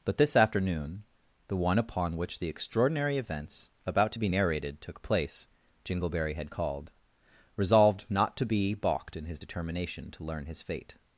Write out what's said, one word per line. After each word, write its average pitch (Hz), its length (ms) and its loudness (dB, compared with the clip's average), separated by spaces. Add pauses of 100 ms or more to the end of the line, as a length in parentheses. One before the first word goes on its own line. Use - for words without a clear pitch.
But - 140 -2
this 147 180 4
afternoon 95 680 2 (440)
the 101 100 -4
one 90 200 4
upon 87 400 -2
which 87 220 -4
the 87 80 -4
extraordinary 143 680 0
events 78 520 -6 (160)
about 104 280 2
to 113 60 -8
be 107 120 0
narrated 80 540 0
took - 200 -14
place - 460 -2 (380)
Jingleberry 85 500 -2
had 76 160 -8
called 73 400 -6 (640)
resolved 104 540 6
not 101 280 2
to 131 80 0
be 104 300 0
balked 82 420 -2
in 78 80 -8
his 82 140 -8
determination 82 760 -6
to - 120 -12
learn 78 220 -6
his 82 160 -8
fate. - 340 -8 (220)